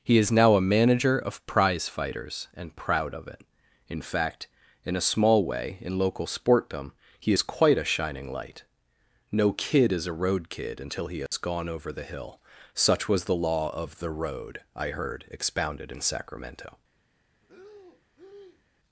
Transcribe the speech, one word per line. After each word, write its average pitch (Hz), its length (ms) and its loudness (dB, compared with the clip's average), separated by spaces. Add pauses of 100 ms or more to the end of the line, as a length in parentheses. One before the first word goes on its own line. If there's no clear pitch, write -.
He 117 140 6
is 107 140 4
now 113 240 8
a 98 60 4
manager 120 560 4
of - 280 -8
prize 95 420 2
fighters 71 680 -8
and 85 200 -12
proud 80 380 -2
of 80 140 -12
it. - 160 -16 (440)
In 80 140 -6
fact, - 460 -4 (360)
in 90 120 -2
a 92 60 0
small 107 440 4
way, 64 340 -6
in 92 200 -6
local 95 260 -2
sportdom, 78 680 0 (280)
he 107 140 2
is 95 120 4
quite 156 340 4
a 80 60 -2
shining 69 480 -4
light. 62 320 -10 (680)
"No 104 180 4
kid 123 400 4
is 87 160 -2
a 85 60 -4
road 90 360 -2
kid 58 300 -8
until 76 300 -8
he 82 100 -6
has 67 180 -6
gone 87 320 -4
over 78 220 -6
'the 76 140 -8
hill'" 67 360 -10 (320)
such - 360 2
was 98 160 2
the 92 100 0
law 80 400 0
of 80 240 -8
The 85 120 -6
Road 69 500 -8 (120)
I 73 180 -6
heard 62 400 -8
expounded - 600 -6
in 64 100 -10
Sacramento. - 760 -8 (2250)